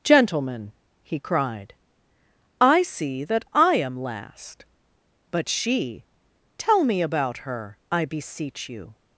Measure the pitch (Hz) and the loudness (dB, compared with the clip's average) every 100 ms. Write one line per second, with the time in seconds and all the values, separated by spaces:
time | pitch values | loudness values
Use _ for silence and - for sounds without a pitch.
0 | - 294 247 156 131 120 101 _ _ _ | 8 6 6 0 -4 -6 -10 _ _ _
1 | _ 151 - 165 131 110 98 - _ _ | _ -8 -2 0 0 -4 -12 -20 _ _
2 | _ _ _ _ _ _ 254 330 349 - | _ _ _ _ _ _ 4 4 2 -4
3 | 147 131 147 226 - 285 349 277 131 127 | -6 -4 -2 -2 0 2 4 4 0 -4
4 | 127 110 - - - - - _ _ _ | -6 -8 -10 -18 -20 -20 -20 _ _ _
5 | _ _ _ 170 - - 233 254 131 107 | _ _ _ -4 -2 -2 0 -2 -2 -8
6 | _ _ _ _ _ - - 415 269 190 | _ _ _ _ _ -6 2 4 4 2
7 | 160 156 135 120 135 120 104 98 _ 170 | 0 0 -2 -4 -8 -6 -8 -14 _ -2
8 | 156 156 - - 147 - - 113 92 110 | -2 -6 -8 -8 -8 -8 -12 -10 -12 -18
9 | _ | _